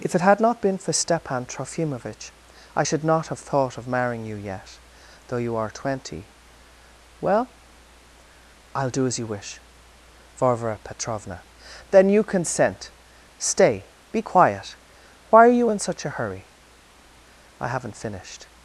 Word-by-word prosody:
If - - -4
it 180 - +3
had 200 +3 +6
not 235 +1 +2
been 190 -1 +1
for 175 -3 -4
Stepan 150 -7 0
Trofimovitch, 130 -5 -7 0.4
I 160 - +2
should 155 0 0
not 160 0 +1
have - - -8
thought 135 -3 -1
of 115 +2 -13
marrying 125 -2 -2
you 110 -1 -10
yet, 100 -2 -12 0.5
though 120 -1 -4
you 115 -1 -4
are 110 -1 -3
twenty... 135 +1 -8 0.9
Well?" - - +1 1.3
"I'll 135 -2 -2
do 130 0 0
as 125 -1 -2
you 115 - -6
wish, 105 -2 -10 0.8
Varvara 115 -4 0
Petrovna." - - -8 0.5
"Then 195 0 +8
you 210 +2 +5
consent! 185 -6 -1 0.5
Stay, - - +3 0.2
be 225 - -1
quiet. 160 - +3 0.5
Why 225 +1 +11
are 245 0 +7
you 240 -2 +3
in 210 - -1
such 180 -3 -5
a 150 - -7
hurry? 95 -5 -7 1.1
I - - -4
haven't - - -6
finished. - - -12
135 Hz, 145 wpm, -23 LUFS, 115-185 Hz, 1.3 s, Why